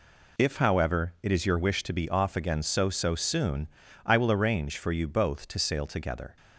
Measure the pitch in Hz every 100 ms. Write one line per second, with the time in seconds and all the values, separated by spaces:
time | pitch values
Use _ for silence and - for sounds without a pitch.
0 | - - - - 135 - 123 92 80 82
1 | 85 - 104 92 101 87 92 95 - 87
2 | 82 92 98 92 85 78 78 - 95 -
3 | 85 82 - 165 113 69 78 - - -
4 | - 117 120 101 110 104 71 - 85 85
5 | 78 107 90 71 - - - 76 73 -
6 | - 62 64 - -